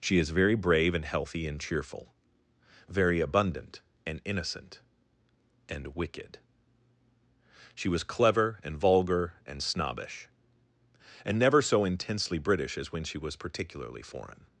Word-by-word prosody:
She 95 Hz, -, +3 dB
is 80 Hz, -2 st, +2 dB
very 95 Hz, +6 st, +5 dB
brave 90 Hz, -4 st, +4 dB
and 80 Hz, -2 st, -2 dB
healthy 80 Hz, +2 st, -4 dB
and 75 Hz, 0 st, -8 dB
cheerful, -, -, -6 dB, 0.8 s
very 90 Hz, -2 st, +3 dB
abundant 100 Hz, -3 st, 0 dB, 0.2 s
and 80 Hz, -1 st, -6 dB
innocent 100 Hz, -5 st, -5 dB, 0.9 s
and 70 Hz, -2 st, -9 dB
wicked. -, -, -8 dB, 1.4 s
She -, -, -5 dB
was 85 Hz, -1 st, 0 dB
clever 110 Hz, -2 st, +3 dB
and 75 Hz, +2 st, -8 dB
vulgar 90 Hz, 0 st, +3 dB
and 70 Hz, +1 st, -11 dB
snobbish, -, -, -4 dB, 1.0 s
and 100 Hz, +2 st, -1 dB
never 135 Hz, +5 st, +7 dB
so 105 Hz, -5 st, +3 dB
intensely 95 Hz, -1 st, -2 dB
British 75 Hz, -, 0 dB
as -, -, -7 dB
when 80 Hz, -1 st, -6 dB
she 75 Hz, -, -7 dB
was 75 Hz, -1 st, -7 dB
particularly -, -, -9 dB
foreign. -, -, -15 dB
90 Hz, 130 wpm, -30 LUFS, 80-100 Hz, 1.4 s, never